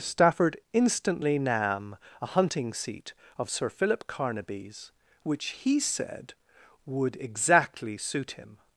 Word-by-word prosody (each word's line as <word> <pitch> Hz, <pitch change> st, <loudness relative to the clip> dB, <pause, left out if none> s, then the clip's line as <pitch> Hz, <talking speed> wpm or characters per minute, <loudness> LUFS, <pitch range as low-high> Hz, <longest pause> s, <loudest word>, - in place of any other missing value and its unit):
Stafford 170 Hz, -1 st, +4 dB, 0.2 s
instantly 195 Hz, -10 st, +2 dB
nam 105 Hz, -6 st, -1 dB, 0.3 s
a -, -, -4 dB
hunting 155 Hz, -11 st, +1 dB
seat -, -, -8 dB, 0.2 s
of -, -, -5 dB
Sir -, -, -1 dB
Philip 195 Hz, +3 st, -1 dB
Carnaby's, 105 Hz, -6 st, -7 dB, 0.3 s
which 150 Hz, -1 st, -3 dB
he 275 Hz, +3 st, +2 dB
said 295 Hz, +1 st, -3 dB, 0.5 s
would 135 Hz, -2 st, -2 dB
exactly 120 Hz, -1 st, +3 dB
suit 135 Hz, +5 st, -4 dB
him. 105 Hz, +1 st, -19 dB
140 Hz, 115 wpm, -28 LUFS, 110-170 Hz, 0.5 s, Stafford